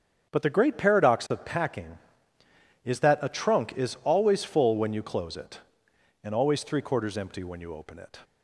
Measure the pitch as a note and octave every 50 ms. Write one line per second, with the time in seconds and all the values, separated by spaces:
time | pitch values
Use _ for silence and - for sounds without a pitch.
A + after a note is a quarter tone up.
0 | _ _ _ _ _ _ - D3+ - D3+ C#3 F#3 A#3+ D4+ - - - G3+ G#3 G3+
1 | D#3 C3 A#2 - - - B2+ - - - - E3+ E3 C#3 - - F2 D#2+ E2 -
2 | _ _ _ _ _ _ _ _ _ _ _ _ _ _ _ _ _ A#2+ B2+ -
3 | - D3 D3 - - C3+ - - - G#3+ A3+ F#3 A#2+ - - - B2+ A#2+ - -
4 | - C#3 D#3+ F#3+ G#3+ G#3+ G3+ F#3+ - - - D#3+ C3 A#2 A2 G#2+ A2 G#2+ G#2+ G#2+
5 | G#2 - - G#2 F2 E2 - F2+ - - - - - _ _ _ _ _ _ _
6 | _ _ _ _ - G#2 G#2+ A2+ C3+ D3 D3 C3+ - - D3+ D3 - - C3+ A#2+
7 | G#2+ G#2+ F#2+ G#2 G2 F#2+ - G2 F#2 F2+ F2 E2+ E2+ E2+ E2 D2+ D#2 - E2 E2+
8 | F#2 - - - - _ _ _